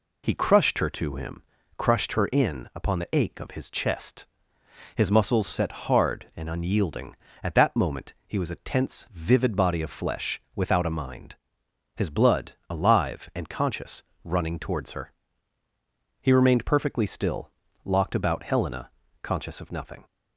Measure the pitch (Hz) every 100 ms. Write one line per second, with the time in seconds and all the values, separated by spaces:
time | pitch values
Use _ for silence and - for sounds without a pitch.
0 | _ _ - 95 - 202 - - 78 -
1 | 78 69 62 50 _ _ _ - - 117
2 | - - 101 143 107 69 58 - 95 90
3 | 87 156 104 - - - - - 120 -
4 | - - - _ _ _ _ - - -
5 | 101 107 104 117 101 - 98 - - 123
6 | 78 55 - - 80 85 85 104 90 62
7 | 65 - _ - - - 147 120 87 69
8 | - _ _ 104 82 85 - 131 135 -
9 | - 87 80 123 120 101 92 85 78 -
10 | 85 53 - - _ - 92 92 82 80
11 | 65 58 - - _ _ _ _ _ -
12 | 90 76 123 78 - _ _ 80 98 110
13 | 69 52 - - 82 - 143 - - -
14 | _ _ 85 87 82 82 - 82 69 71
15 | - _ _ _ _ _ _ _ _ _
16 | _ _ - 131 131 127 - 147 143 -
17 | 104 - 92 58 - _ _ _ - 95
18 | 95 107 87 85 - 131 82 62 60 _
19 | _ _ - 85 - - - 78 - -
20 | - _ _